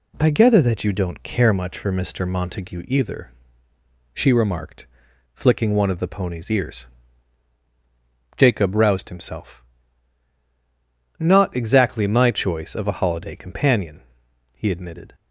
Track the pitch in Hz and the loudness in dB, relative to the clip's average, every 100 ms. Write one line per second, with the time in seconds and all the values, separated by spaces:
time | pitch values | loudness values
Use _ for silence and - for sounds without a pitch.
0 | _ - 156 147 240 220 123 113 107 98 | _ 0 0 6 6 6 4 0 -2 -2
1 | 90 - - - 120 98 90 - 101 92 | -4 -4 -10 2 2 2 -4 -6 -4 -2
2 | 85 - 90 90 90 - 90 90 - 135 | -4 -6 -4 -2 -4 -8 -10 -10 -4 -2
3 | 117 - - _ _ _ _ _ _ _ | -2 -8 -12 _ _ _ _ _ _ _
4 | _ - 139 120 107 85 78 - - _ | _ -2 2 2 2 -2 -8 -18 -20 _
5 | _ _ _ _ 131 120 107 104 101 92 | _ _ _ _ 0 2 0 0 0 -2
6 | 90 - 90 82 80 107 - - - _ | -6 -6 -8 -8 -4 -4 -4 -12 -20 _
7 | _ _ _ _ _ _ _ _ _ _ | _ _ _ _ _ _ _ _ _ _
8 | _ _ _ - 127 117 98 104 110 95 | _ _ _ 4 4 4 0 2 2 2
9 | - 87 - 80 - - _ _ _ _ | -4 -14 -12 -12 -14 -20 _ _ _ _
10 | _ _ _ _ _ _ _ _ _ _ | _ _ _ _ _ _ _ _ _ _
11 | _ _ 160 190 196 - 113 135 123 - | _ _ 2 4 4 -2 2 4 4 0
12 | 101 113 123 - 98 80 82 - 101 92 | 0 2 2 0 -4 -4 -6 -6 -6 -2
13 | 90 85 - - 92 - 143 117 82 76 | -2 -2 -8 -12 -14 -2 0 0 -4 -14
14 | _ _ _ _ _ _ 104 87 87 85 | _ _ _ _ _ _ -4 -4 -8 -14
15 | - _ _ | -18 _ _